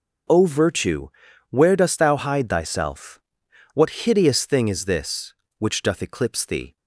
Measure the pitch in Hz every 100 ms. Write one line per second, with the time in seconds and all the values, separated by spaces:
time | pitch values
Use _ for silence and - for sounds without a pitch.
0 | _ _ - 170 185 139 165 - 95 76
1 | 71 _ - _ _ 120 170 190 175 -
2 | 156 147 139 143 110 85 82 - 76 69
3 | - - _ _ _ _ _ - 156 -
4 | 233 208 165 120 - 139 110 95 98 85
5 | 73 - - _ _ _ 107 - 107 95
6 | 90 - 120 - - 76 65 _